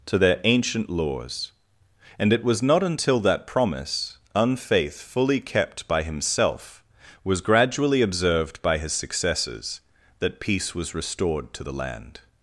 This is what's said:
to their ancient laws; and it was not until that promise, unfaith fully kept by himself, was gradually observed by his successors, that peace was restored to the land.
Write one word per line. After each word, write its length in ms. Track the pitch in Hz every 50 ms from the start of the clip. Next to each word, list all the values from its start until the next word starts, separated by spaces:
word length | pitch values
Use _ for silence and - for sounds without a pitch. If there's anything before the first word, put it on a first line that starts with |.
| _
to 120 | - -
their 220 | 95 95 90 87 - -
ancient 460 | 110 120 123 120 - - 113 - -
laws; 600 | 87 85 80 73 67 62 60 62 - - - - _ _ _ _ _ _ _ _ _ _ _ - -
and 160 | - - - 113
it 100 | 117 -
was 180 | 123 113 107
not 220 | 127 135 151 180 196
until 360 | 180 160 - - 139 131 120
that 280 | 98 98 87 - -
promise, 680 | - - 131 123 98 71 65 69 - - - - - - _ _ _ _
unfaith 680 | 101 113 123 131 127 - - 113 92 76 73 - -
fully 380 | - - - 127 131 135 139 127
kept 480 | - - - 107 87 - - - -
by 160 | - 82 80 78
himself, 800 | 80 78 73 - - - - 113 82 60 - - - - - _ _ _ _ - - - _ _
was 180 | 95 95 90
gradually 600 | - - 110 113 123 127 127 - 143 143 139 131
observed 600 | 117 101 90 87 90 87 85 82 80 73 - -
by 160 | - 85 80
his 160 | 78 76 78 -
successors, 880 | - - - - - - 87 78 - - 64 57 55 - - - - _ _ _ _ _ _ _ _
that 200 | 101 92 - _
peace 340 | - - 101 90 - - -
was 220 | 90 82 - -
restored 580 | 82 - - - - 98 85 78 73 64 - -
to 100 | -
the 120 | - 65 67
land. 480 | 67 67 65 58 57 55 65 - - _ _ _ _